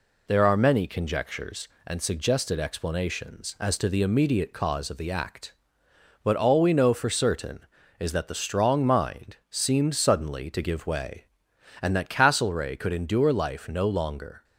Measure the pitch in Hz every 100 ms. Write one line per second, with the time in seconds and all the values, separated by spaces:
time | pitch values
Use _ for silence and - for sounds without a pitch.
0 | _ _ - 101 101 101 131 127 92 -
1 | 80 76 - - - - - _ - 85
2 | - 85 117 135 - 82 76 - 87 85
3 | 90 - - - - - 104 - 101 95
4 | 98 117 147 110 87 - 87 71 73 87
5 | 80 92 - - - _ _ _ _ _
6 | _ _ 107 107 117 151 170 156 127 117
7 | 117 - 123 80 - - _ _ _ _
8 | 87 85 - - - 98 113 143 131 127
9 | 65 - - - _ - - 135 147 147
10 | - 92 78 67 71 - 82 82 - 76
11 | 65 - _ _ _ _ - - 92 95
12 | - - 135 143 110 85 69 - 95 85
13 | 82 110 151 120 76 69 - 82 101 95
14 | 78 73 - - _